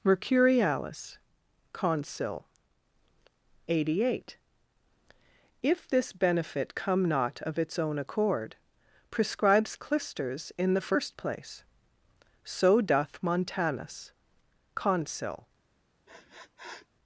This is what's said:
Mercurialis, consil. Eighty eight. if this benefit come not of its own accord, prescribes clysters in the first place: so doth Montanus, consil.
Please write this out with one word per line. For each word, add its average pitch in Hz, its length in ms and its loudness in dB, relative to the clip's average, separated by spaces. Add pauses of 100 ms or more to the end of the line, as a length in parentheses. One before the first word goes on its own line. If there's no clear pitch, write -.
Mercurialis, 202 1160 2 (540)
consil. 139 720 -4 (1200)
Eighty 160 340 0
eight. - 360 -4 (1200)
if 320 260 2
this 254 240 2
benefit 170 640 0
come 190 320 0
not 139 380 0
of 160 160 -4
its 160 180 -2
own 151 220 -2
accord, 143 560 -2 (560)
prescribes 214 640 2
clysters - 840 -6
in 185 160 2
the 190 80 2
first - 380 -2
place: - 460 -8 (840)
so 196 340 4
doth 147 420 0
Montanus, 175 920 -2 (600)
consil. 151 760 -2 (1600)